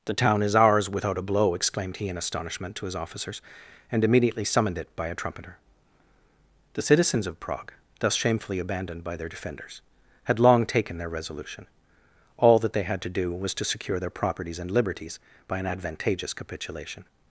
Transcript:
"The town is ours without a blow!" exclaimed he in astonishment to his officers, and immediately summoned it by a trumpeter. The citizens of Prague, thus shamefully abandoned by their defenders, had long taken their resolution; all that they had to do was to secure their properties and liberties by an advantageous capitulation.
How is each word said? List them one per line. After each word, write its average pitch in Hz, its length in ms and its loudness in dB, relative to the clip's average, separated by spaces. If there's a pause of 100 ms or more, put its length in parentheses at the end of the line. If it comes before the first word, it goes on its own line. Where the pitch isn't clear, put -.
"The - 100 -4
town 107 260 4
is 104 140 0
ours 107 340 6
without 95 300 -2
a 92 40 -6
blow!" 101 300 2
exclaimed 92 440 -4
he 101 120 -4
in 87 80 -6
astonishment 85 600 -6
to - 80 -8
his 92 100 -6
officers, - 440 -8 (520)
and 113 120 4
immediately 113 420 4
summoned 98 340 2
it - 160 -12
by 82 140 -4
a 87 60 -6
trumpeter. - 440 -10 (1120)
The - 80 -4
citizens 143 460 4
of 82 120 -8
Prague, - 320 -8 (280)
thus 110 160 0
shamefully 110 420 0
abandoned 90 460 -6
by 87 120 -6
their 80 140 -8
defenders, - 540 -12 (400)
had 110 160 0
long 120 260 8
taken 104 320 -2
their 85 120 -6
resolution; 80 580 -10 (680)
all 117 220 8
that 107 140 0
they 101 100 0
had 92 200 -4
to 90 60 -6
do 90 220 0
was 92 220 -4
to - 120 -4
secure - 340 -4
their 90 100 -4
properties 87 480 -2
and 87 140 -6
liberties 98 480 -2 (280)
by 95 120 -2
an 92 80 -2
advantageous 90 640 -2
capitulation. - 720 -12 (240)